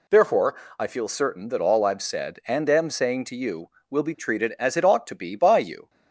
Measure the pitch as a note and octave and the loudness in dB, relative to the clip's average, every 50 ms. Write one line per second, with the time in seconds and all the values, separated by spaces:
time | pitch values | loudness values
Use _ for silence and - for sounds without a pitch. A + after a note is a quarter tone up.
0 | _ _ G3 G#3+ G3+ - A#2+ G2 F#2 C3+ - - - - - - A2 G2+ - B2+ | _ _ 6 6 6 6 2 2 2 0 -2 -6 -20 -20 -8 -8 -8 -6 -4 -6
1 | A2+ G2+ - - C#3+ C3+ - - G2 A#2 - - E2+ F2+ G#2+ A2 G#2 G2+ G2 G2 | -6 -6 -4 -2 -4 -4 -4 -8 -8 -6 -4 0 2 2 4 4 4 2 0 -2
2 | - - - E2 C#2 D2 E2+ - _ - A#2+ D3 D#3 D3 C#3+ D#3+ E3 D#3 - - | -6 -8 -6 -6 -8 -8 -10 -12 _ -4 -4 -2 2 2 2 2 2 -2 -4 -2
3 | C3+ B2 B2+ C3 B2+ - B2 B2 C3 A2+ F2 D#2+ E2+ _ _ _ _ _ C3+ C#3+ | -2 -2 -2 -4 -6 -8 -8 -6 -6 -6 -6 -6 -10 _ _ _ _ _ -4 -2
4 | D3 D#3 D#3 - - - A2+ G2+ A2 A2+ - - A#2+ C3 B2+ E3+ E3 F#3 G#3+ A#3 | -2 -2 -6 -6 -2 -2 0 0 0 -2 -2 -2 -2 -2 0 2 4 4 4 2
5 | - - G2+ - F#2 E2+ G2+ G#2 E3+ F#3+ A3+ G3 B2+ F2 A#1+ G1+ - _ _ _ | -2 -10 -14 -12 -10 -10 -2 2 4 4 4 4 0 -2 -10 -14 -16 _ _ _
6 | _ _ | _ _